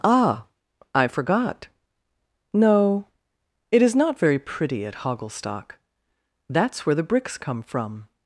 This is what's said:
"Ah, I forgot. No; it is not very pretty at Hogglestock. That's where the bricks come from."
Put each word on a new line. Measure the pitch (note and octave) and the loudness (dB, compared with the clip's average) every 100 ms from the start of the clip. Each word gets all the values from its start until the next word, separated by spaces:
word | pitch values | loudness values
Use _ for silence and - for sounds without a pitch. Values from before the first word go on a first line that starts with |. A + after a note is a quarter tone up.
"Ah, | G3+ B3+ G#3 A2+ - _ _ _ _ | 4 4 4 0 -8 _ _ _ _
I | C3+ | 0
forgot. | B2+ - B2+ G#3 B3 - - _ _ _ _ _ _ _ _ | 0 0 0 0 -2 -6 -18 _ _ _ _ _ _ _ _
No; | G#3 A3 G#3 G3+ G3+ G3+ _ _ _ _ _ _ | 2 4 4 2 0 -6 _ _ _ _ _ _
it | A#3 | 4
is | A#3+ | 4
not | B3+ D#4+ C#4 | 4 0 2
very | D#3+ C#3 | 0 0
pretty | - - D3+ A#2 | -4 -6 -4 -4
at | G#2 | -8
Hogglestock. | - C3 A#2+ A2 - G#2+ G2+ - - _ _ _ _ _ _ _ | -8 -8 -6 -10 -10 -10 -10 -12 -20 _ _ _ _ _ _ _
That's | C#3 A#3 - | -2 -2 -2
where | E3 | -2
the | D3 | -2
bricks | D#3+ A#3+ B3+ - | 0 -2 -2 -12
come | - A#2+ | -8 -8
from." | - C3 G#2+ G#2+ G#2+ _ | -6 -8 -8 -12 -18 _